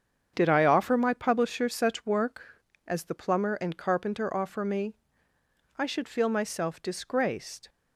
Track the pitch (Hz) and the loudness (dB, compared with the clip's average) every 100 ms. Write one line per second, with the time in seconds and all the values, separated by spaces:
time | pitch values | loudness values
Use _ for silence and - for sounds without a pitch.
0 | _ _ _ - 165 151 156 156 - 247 | _ _ _ 0 4 6 6 6 4 2
1 | 247 240 - 233 233 - 240 - 233 - | 2 0 0 2 0 0 -4 0 -2 -2
2 | - 208 240 - - _ _ _ - 175 | -2 0 0 -6 -20 _ _ _ -6 -6
3 | - 160 - 185 208 214 180 160 - 180 | -6 -8 0 0 0 -2 -6 -4 0 0
4 | 208 208 220 190 190 - 202 196 208 - | 0 -4 -4 -4 -4 -4 -4 -2 -4 -8
5 | _ _ _ _ _ _ _ - 277 - | _ _ _ _ _ _ _ -6 -4 -4
6 | - - 226 220 214 - 165 - - 180 | -4 -2 0 0 -2 -4 -4 -4 -8 -8
7 | - 254 233 113 - - - _ _ | -4 -2 0 -2 -10 -18 -20 _ _